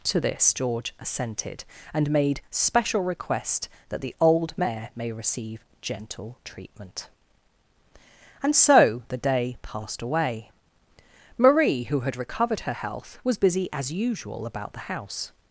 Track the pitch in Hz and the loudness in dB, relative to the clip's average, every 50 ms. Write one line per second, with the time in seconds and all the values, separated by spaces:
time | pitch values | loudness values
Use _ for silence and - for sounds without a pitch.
0 | - - - 180 135 120 - - - - - - 131 123 117 117 120 - - - | -6 0 -2 0 0 0 0 4 2 2 4 2 0 0 -2 -2 -4 -8 -12 -10
1 | - - - - 127 113 107 - - - - - - - - - - - - 151 | -10 -8 -4 -4 -4 -4 -4 -6 -8 -8 -10 -12 -14 -18 -20 -20 -18 -4 0 0
2 | 151 147 151 151 143 143 139 - - - - - - - - 240 220 - - 208 | 2 4 4 4 4 4 2 0 -4 -8 -4 -2 -2 2 2 2 0 2 -2 0
3 | 180 180 175 - - - 127 110 - - - - - - - - _ _ - - | 0 -2 -4 -6 -4 -4 -4 -4 -2 -4 -6 -6 -6 -10 -14 -20 _ _ -8 -6
4 | - 127 - _ 165 160 165 165 165 160 - - 180 127 113 110 117 - _ - | -6 -8 0 _ 6 6 6 4 0 -4 -2 -2 -2 -2 -2 -6 -8 -10 _ -6
5 | 123 117 110 113 113 - - 127 110 110 110 110 _ _ _ _ - - 117 98 | -6 -6 -6 -6 -6 -6 -6 -4 -6 -8 -10 -12 _ _ _ _ -6 -6 -6 -6
6 | 107 - - - 95 117 123 _ _ - - - 98 - _ - 104 90 - - | -6 -12 -10 -10 -10 -12 -12 _ _ -16 -14 -14 -16 -16 _ -16 -16 -12 -12 -14
7 | - - _ _ _ _ _ _ _ _ _ _ _ _ _ _ _ _ _ - | -14 -14 _ _ _ _ _ _ _ _ _ _ _ _ _ _ _ _ _ -20
8 | - - - - - - - - - 285 294 - - - 285 233 151 117 110 123 | -20 -20 -20 -20 -20 -20 -12 -2 0 2 4 4 6 8 10 10 8 8 4 -4
9 | - _ 127 120 - 139 131 127 123 127 123 - - - - 110 107 - - - | -6 _ -8 -2 0 2 2 2 0 -2 -6 -10 -14 -10 -8 -8 -8 -8 -10 -8
10 | 117 120 147 165 156 131 117 110 110 - _ _ _ _ _ _ _ _ _ - | -6 -2 0 0 0 0 -2 -6 -10 -16 _ _ _ _ _ _ _ _ _ -20
11 | _ _ - - - - - - 240 262 285 311 311 233 147 123 120 113 143 135 | _ _ -20 -20 -20 -18 0 6 6 8 8 8 4 4 2 0 0 0 -2 0
12 | 120 135 123 127 123 - - - 233 233 233 - - 143 117 - - 107 110 120 | 0 -2 -4 -4 -8 -8 -2 -2 0 0 0 -2 -2 -6 -6 -4 -6 -6 -6 -8
13 | - - - - - 247 233 - - 185 170 190 185 - - 135 131 127 156 185 | -10 -12 -20 -4 0 0 2 6 4 4 4 4 -2 -2 -2 -4 -4 -4 -2 -2
14 | 226 247 226 - - 104 107 110 107 113 - 104 104 - - - - - 190 147 | 0 -2 -2 -4 -6 -8 -8 -6 -6 -6 -6 -6 -8 -8 -10 -10 -8 -6 -8 -8
15 | 104 101 - - - - _ _ _ _ | -8 -8 -8 -10 -10 -10 _ _ _ _